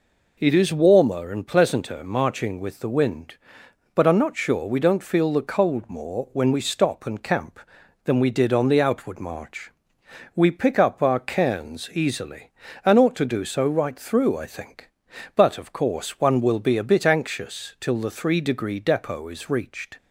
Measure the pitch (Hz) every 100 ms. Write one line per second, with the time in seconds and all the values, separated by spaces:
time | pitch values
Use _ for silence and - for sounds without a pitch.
0 | _ _ _ _ 151 165 190 156 170 196
1 | 135 90 85 104 101 175 170 120 - 78
2 | 80 117 135 - 110 92 98 - 113 131
3 | 135 78 82 - _ - - _ _ -
4 | 160 180 311 - - 101 90 131 165 190
5 | - 175 160 147 139 - 190 127 - 82
6 | 78 98 131 135 131 139 - - 170 -
7 | - 107 - 156 78 - - - _ _
8 | - 127 127 117 123 120 127 143 139 117
9 | - 92 90 80 76 - - _ _ _
10 | _ - - - 175 170 - - 143 -
11 | 139 127 - - 156 92 76 123 - 170
12 | 151 127 78 73 - _ - - 190 220
13 | 247 - 135 113 90 - 139 151 143 131
14 | - 233 262 85 78 - - - - _
15 | _ - - - 180 - 87 - 135 80
16 | - - 139 131 120 113 117 113 107 196
17 | 160 156 127 - - - - _ - 113
18 | 110 - 160 170 143 127 107 101 131 147
19 | - 78 82 85 - 135 98 - - -
20 | _